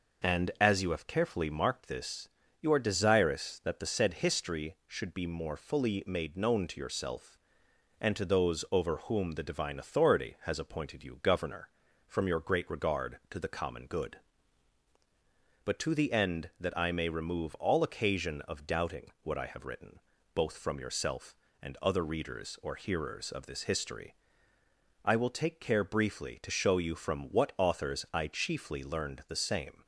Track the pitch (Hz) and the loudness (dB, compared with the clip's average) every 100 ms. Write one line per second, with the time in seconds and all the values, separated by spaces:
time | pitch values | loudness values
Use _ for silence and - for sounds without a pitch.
0 | _ _ 90 90 90 - 104 95 92 78 | _ _ 2 2 2 4 6 6 2 -2
1 | - 160 170 87 78 76 107 131 - 64 | -2 -2 0 0 -2 2 2 2 -8 -8
2 | - - - _ _ _ 156 147 113 87 | -6 -12 -14 _ _ _ 2 4 4 4
3 | 107 110 82 67 - - - - 95 - | 6 8 6 2 -6 -4 -4 -4 -6 2
4 | 107 - 175 - - 80 78 - _ - | 2 2 0 0 -2 -4 -6 -10 _ -8
5 | 98 92 87 85 80 73 - 147 120 98 | -6 -4 -4 -4 -4 -6 -2 0 2 0
6 | - 90 80 82 107 113 87 - 65 - | -2 -4 -2 -2 2 2 0 -6 -6 -6
7 | 67 62 - _ _ _ _ _ _ _ | -6 -8 -10 _ _ _ _ _ _ _
8 | 110 101 92 95 90 82 - 95 85 78 | -2 0 2 4 4 2 2 2 2 -2
9 | - 110 90 78 80 80 73 69 - 143 | -2 -2 -2 -4 -6 -4 -4 -6 -4 4
10 | 160 98 60 - - 76 78 - 73 69 | 6 6 2 -8 -4 -4 -4 -6 -8 -10
11 | 69 62 98 90 78 90 - _ _ _ | -14 0 4 4 2 -8 -14 _ _ _
12 | _ - 95 82 - 90 - 82 85 71 | _ 0 2 0 2 0 0 -2 0 0
13 | 64 60 _ 92 - - 69 60 67 87 | -2 -8 _ -8 -6 -4 -6 -6 -4 -4
14 | 65 - _ _ _ _ _ _ _ _ | -4 -10 _ _ _ _ _ _ _ _
15 | _ _ _ _ _ _ - - 156 151 | _ _ _ _ _ _ -2 0 0 2
16 | 147 117 95 85 85 _ 87 85 85 87 | 2 4 2 0 -6 _ -4 0 0 2
17 | 85 80 82 87 78 - 92 151 165 - | 0 -2 -2 -2 -4 -2 2 2 2 0
18 | 107 95 82 73 - 78 73 82 85 90 | 0 0 -2 -6 -8 -10 -2 0 0 -4
19 | - _ 76 69 65 - 65 62 - - | -14 _ -6 -4 -4 -10 -10 -12 -14 -20
20 | _ _ _ - 80 - - 71 62 - | _ _ _ 0 0 0 -4 -4 -6 -2
21 | 78 65 - - _ _ - - 95 92 | -2 -4 -10 -20 _ _ -12 0 2 2
22 | 78 80 73 58 - - 78 73 - 87 | 0 -4 -4 -8 -10 -8 -8 -6 -2 -2
23 | 71 52 - 69 - 67 - 98 - 53 | -2 -8 -10 -10 -10 -8 -2 -2 -2 -10
24 | - _ _ _ _ _ _ _ _ _ | -14 _ _ _ _ _ _ _ _ _
25 | 101 113 123 - 165 - - 107 92 107 | 2 4 2 -2 -4 -4 2 2 4 2
26 | 107 - 67 60 - - 104 92 82 80 | 2 0 -10 -10 -6 0 4 4 2 -4
27 | - 76 67 107 139 - 90 - 71 69 | -4 -4 0 2 2 4 2 2 -2 -4
28 | - 82 78 - - 160 - 73 67 80 | -4 -4 -2 -4 -4 -4 -4 -8 -4 -4
29 | 73 67 - - - 95 60 - | -4 -8 -8 -6 -2 -2 -4 -14